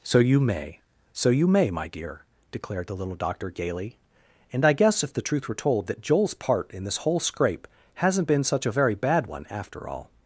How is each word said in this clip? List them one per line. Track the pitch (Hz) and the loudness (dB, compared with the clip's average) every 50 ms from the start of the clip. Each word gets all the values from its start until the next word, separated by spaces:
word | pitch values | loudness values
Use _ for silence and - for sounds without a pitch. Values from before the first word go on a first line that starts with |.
| _ | _
"So | - - 123 | 4 4 4
you | 123 123 135 139 | 6 6 4 4
may; | 135 117 95 78 71 73 - _ _ _ _ _ _ _ | 4 2 0 -4 -6 -10 -14 _ _ _ _ _ _ _
so | _ - - 123 | _ 0 2 2
you | 123 139 165 | 4 4 4
may, | 185 190 202 180 101 | 4 4 4 2 2
my | 87 80 78 | 0 -4 -6
dear," | 78 - 80 82 78 71 - _ _ _ _ _ _ | -8 -8 -10 -10 -10 -10 -14 _ _ _ _ _ _
declared | - - - - 104 92 87 | -10 -10 -8 -6 -6 -6 -6
the | - 101 | -6 -6
little | 92 95 92 92 | -6 -6 -8 -4
doctor | 85 87 85 87 _ 101 92 | -4 -4 -4 -4 _ -8 -8
gaily. | 85 - 87 87 87 90 98 113 - _ _ _ _ _ _ _ _ _ _ _ | -6 -6 -6 -4 -4 -6 -8 -10 -12 _ _ _ _ _ _ _ _ _ _ _
"And | - 123 143 | -2 2 4
I | 151 | 4
guess, | 147 139 208 220 208 - | 6 6 4 4 4 0
if | - 139 | -4 -4
the | _ 123 | _ -6
truth | - - - - - - | -2 -2 -2 -2 -2 -4
were | 110 | -8
told, | - - 147 127 104 98 | -2 0 0 0 0 -2
that | 95 101 - | -4 -8 -8
Joel's | 107 - 147 190 214 180 - | 2 2 2 2 2 0 -4
part | _ - - 123 95 - - | _ 0 2 2 2 0 -6
in | - 95 95 | -8 -8 -6
this | 101 - - | -6 -6 -2
whole | - 156 170 165 | -2 0 0 0
scrape | - - - - 143 110 85 - - _ _ _ _ _ _ | -2 -4 -2 0 0 0 0 -4 -10 _ _ _ _ _ _
hasn't | - 175 185 185 190 170 | 0 0 2 2 2 2
been | 139 151 139 | 2 2 2
such | 139 - 147 131 - | 2 0 -2 0 -2
a | 120 | -2
very | 107 139 139 120 104 | 0 2 2 2 2
bad | 101 - 135 160 170 117 | 0 0 0 0 0 -2
one | 87 76 71 76 - | -4 -10 -12 -10 -8
after | 101 104 98 - - - - - | -10 -10 -10 -10 -12 -12 -10 -8
all." | 69 65 - - _ _ _ | -10 -10 -12 -16 _ _ _